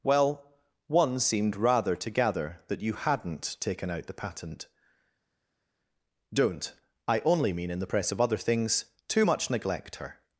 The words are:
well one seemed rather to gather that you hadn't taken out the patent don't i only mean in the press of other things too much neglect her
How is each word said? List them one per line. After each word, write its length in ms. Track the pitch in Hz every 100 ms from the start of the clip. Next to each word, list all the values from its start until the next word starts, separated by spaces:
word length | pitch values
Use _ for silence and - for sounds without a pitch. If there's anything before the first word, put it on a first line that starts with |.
well 420 | 135 143 143 143 - _ _ _ _
one 320 | 160 139 127
seemed 360 | - 107 107
rather 400 | 98 117 123 98
to 140 | 87 -
gather 480 | 107 117 90 76 90 _
that 140 | 90
you 120 | 110
hadn't 640 | 104 - 139 87 78 - -
taken 300 | - 92 90
out 180 | 85 -
the 60 |
patent 540 | - 101 - 82 - - _ _ _ _ _ _ _ _ _ _ _ _ _ _ _ _
don't 420 | 113 120 87 - - _ _ -
i 140 | 113
only 320 | 151 175 117
mean 180 | 87 87
in 80 | 90
the 80 |
press 280 | 92 107 92
of 80 | 101
other 180 | 120 107
things 480 | - 113 110 - - _ -
too 180 | 220
much 260 | 214 143 -
neglect 460 | 117 95 82 - -
her 240 | 69 - _